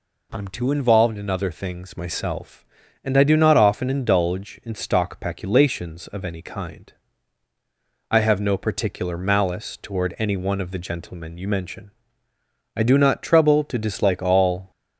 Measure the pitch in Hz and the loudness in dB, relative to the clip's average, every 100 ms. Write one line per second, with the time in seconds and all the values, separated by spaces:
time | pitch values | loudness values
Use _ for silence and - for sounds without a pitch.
0 | _ _ _ 110 98 - 123 147 123 113 | _ _ _ -10 -8 -4 -2 0 4 6
1 | 117 107 101 95 95 - 95 87 92 - | 4 0 -2 -2 -2 -4 -8 -8 -10 -8
2 | 85 - 92 80 - - _ _ _ _ | -6 -4 -4 -6 -10 -20 _ _ _ _
3 | 135 131 143 156 156 139 104 104 131 135 | -2 2 4 4 6 6 6 4 -4 -2
4 | 113 92 87 95 98 - 117 110 - 98 | 2 2 2 -2 -6 -14 -10 -10 0 0
5 | 87 - 90 87 101 120 147 - 85 82 | 0 -6 -8 -6 2 4 4 0 -8 -10
6 | - 98 90 82 - 98 85 - - _ | -10 -8 -8 -8 -10 -10 -10 -12 -20 _
7 | _ _ _ _ _ _ _ _ _ _ | _ _ _ _ _ _ _ _ _ _
8 | _ 110 107 98 101 98 - - 104 - | _ 2 4 2 0 0 -2 -4 -6 -4
9 | 90 85 92 101 95 90 - - - 95 | -6 -4 0 2 0 -4 -10 -16 -6 -2
10 | 92 - 107 98 92 98 90 92 - 87 | -2 -2 -4 -2 -2 -4 -4 -8 -6 -8
11 | - 90 80 85 98 98 90 - 104 _ | -8 -12 -12 -8 -2 -2 -4 -12 -18 _
12 | _ _ _ _ _ _ _ - 117 139 | _ _ _ _ _ _ _ -2 2 4
13 | 143 120 - 165 151 147 147 120 107 - | 4 2 2 4 4 2 0 -4 -4 0
14 | 101 90 92 95 92 92 95 _ _ | 0 0 2 4 2 -2 -10 _ _